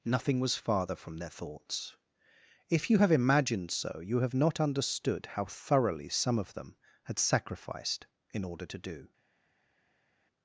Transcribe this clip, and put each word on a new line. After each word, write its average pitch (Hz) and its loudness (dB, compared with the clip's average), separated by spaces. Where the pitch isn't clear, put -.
Nothing 127 2
was 127 0
farther 95 0
from 80 -10
their 85 -6
thoughts. - -10
If 165 0
you 220 8
have 185 6
imagined 127 4
so, - -6
you 107 0
have 123 0
not 151 2
understood 135 -2
how 101 -2
thoroughly 92 0
some 120 0
of - -4
them 67 -12
had - -8
sacrificed - -4
in 101 -4
order 87 -8
to - -10
do. 82 -10